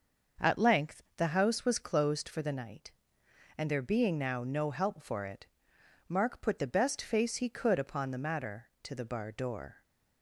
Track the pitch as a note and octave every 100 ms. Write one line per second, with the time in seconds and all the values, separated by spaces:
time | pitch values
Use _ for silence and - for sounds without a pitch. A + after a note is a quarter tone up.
0 | _ _ _ - - - A3+ F3 D3+ -
1 | _ - E3 F3+ G#3 A3+ B3 A#3 - D3+
2 | D3 D3+ - - D3+ C3+ A#2 - - _
3 | _ _ _ _ - - D#3 C#3+ B2 A3
4 | A#3 D#3 C3 B2+ B2 D3 D3+ C3+ G3 E3
5 | - G#2+ G2 G2 - _ _ _ - _
6 | _ F3 B3 - - F#3 B2+ F#3 C4 -
7 | - A3 A#3 - B3 - A#3 E3+ - C#3+
8 | C3+ B2+ D3+ D#3+ A#2+ G#2 - _ - B2
9 | A#2 A#2+ G#2+ A2 B2+ G#2 C#2 - _ _
10 | _ _